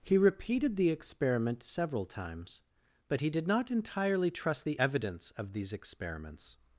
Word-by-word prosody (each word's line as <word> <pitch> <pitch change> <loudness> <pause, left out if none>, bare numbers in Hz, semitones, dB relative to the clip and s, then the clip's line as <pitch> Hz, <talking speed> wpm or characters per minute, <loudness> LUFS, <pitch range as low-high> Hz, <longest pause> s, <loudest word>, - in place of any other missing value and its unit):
He 195 - +5
repeated 225 +6 +4
the 185 -3 +5
experiment 125 -6 0
several 150 - -2
times, 85 -2 -10 0.5
but - - 0
he 155 +2 +1
did 165 +1 -1
not 230 +6 +2
entirely 195 -5 +1
trust 160 -2 -2
the 150 -3 -2
evidence 110 - 0
of 100 -3 -7
these 100 -3 -4
experiments. 75 -7 -8
150 Hz, 150 wpm, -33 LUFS, -, 0.5 s, He